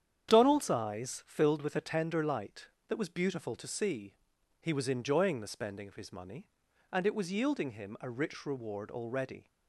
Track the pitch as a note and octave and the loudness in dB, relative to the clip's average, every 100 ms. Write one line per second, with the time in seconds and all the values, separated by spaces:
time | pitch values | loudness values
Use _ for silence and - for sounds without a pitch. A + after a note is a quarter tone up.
0 | _ _ - A3 C4 D4 - C3+ A2 G#2 | _ _ 8 10 10 6 2 0 0 -4
1 | C3 - - - D3+ D3+ C#3+ D3+ - D#3+ | -6 -10 -10 2 4 4 -2 -4 -2 -2
2 | E3 E3 D3+ C3 G2+ - - _ _ A3+ | 0 0 0 -2 -4 -12 -20 _ _ -4
3 | F#3+ F3 F#3 E3 - A2+ - - G#3 B2 | -2 0 -2 -2 -6 -8 -8 -2 -2 -2
4 | G2 _ _ _ _ _ E3 C#3 B2+ B2 | -8 _ _ _ _ _ -2 -2 0 -2
5 | A#2+ D3 G3 C3 G#2 - G#2+ G2+ G2+ G#2 | 2 4 4 0 -6 -6 -6 -6 -12 -14
6 | G2 F#2+ F#2 B2+ - _ _ _ _ F#3 | -12 -12 -12 -14 -16 _ _ _ _ 0
7 | F#3+ G#3+ F3 G3 C#4 C#4 C#3+ G#2+ G2 A#2 | 0 0 -2 0 0 0 -4 -6 -10 -8
8 | C3 A#2+ D#3+ - D3+ C3+ A2+ G2+ G#2+ B2 | -8 -4 -4 -4 -6 -6 -4 -6 -6 -8
9 | A#2 C3 C3 G2 - _ | -4 -2 -4 -8 -16 _